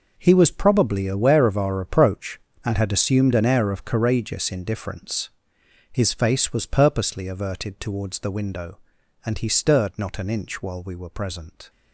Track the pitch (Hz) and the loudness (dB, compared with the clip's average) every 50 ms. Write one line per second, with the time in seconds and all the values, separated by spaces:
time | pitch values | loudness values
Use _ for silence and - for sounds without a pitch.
0 | _ _ _ _ - 180 185 180 175 - - - - 202 202 202 147 107 107 98 | _ _ _ _ 4 6 6 8 6 4 2 2 2 4 4 4 2 2 0 -2
1 | 98 95 98 98 113 131 151 156 131 110 95 104 98 98 95 95 92 - - 160 | -2 -2 -2 2 4 4 6 6 4 4 2 0 -2 -2 -2 -4 -4 0 4 4
2 | 151 107 90 _ - - - - _ _ _ _ - 113 117 107 113 98 101 92 | 4 4 4 _ -10 -16 -16 -16 _ _ _ _ -4 -2 0 0 0 0 0 -2
3 | - - 131 131 131 135 120 110 107 120 131 127 107 101 98 - - - - 113 | 0 2 2 4 4 4 4 4 2 2 2 2 0 0 -2 -6 -4 -2 -2 0
4 | 113 120 127 123 104 - - - - - 95 92 90 101 110 - - - - 90 | 2 2 0 0 -2 -6 -8 -8 -6 -6 -6 -8 -6 -6 -6 -6 -8 -12 -12 -12
5 | - - - - - - _ _ _ _ _ _ _ _ _ _ _ _ - 123 | -12 -8 -8 -8 -8 -10 _ _ _ _ _ _ _ _ _ _ _ _ -2 0
6 | 117 - - - 120 110 127 131 - - - 113 - - - - 143 151 - 117 | 0 0 0 0 0 0 0 0 -2 -4 -4 -6 -4 0 2 4 4 4 4 0
7 | 107 - - - 95 92 92 92 101 95 92 - - 107 95 _ - 110 98 101 | -4 -4 -6 -8 -8 -8 -6 -6 -6 -6 -6 -6 -8 -12 -10 _ -8 -6 -6 -6
8 | 101 95 - - - 104 95 107 104 98 90 90 87 85 - - - _ _ _ | -6 -8 -10 -6 -6 -6 -4 -4 -6 -6 -6 -8 -10 -12 -14 -18 -20 _ _ _
9 | _ _ _ _ _ 113 107 - - 107 - - - 156 151 131 107 95 _ - | _ _ _ _ _ -6 -6 -4 -4 -2 -2 0 2 4 4 4 2 0 _ -6
10 | 107 90 - - 95 101 117 107 90 - - - - 95 90 90 90 95 90 87 | -6 -6 -6 -6 -4 -4 -4 -4 -6 -8 -10 -10 -8 -8 -8 -8 -10 -10 -10 -10
11 | 90 85 _ - 104 95 90 90 80 80 _ _ - - _ _ _ _ | -12 -12 _ -6 -6 -6 -6 -10 -12 -14 _ _ -20 -20 _ _ _ _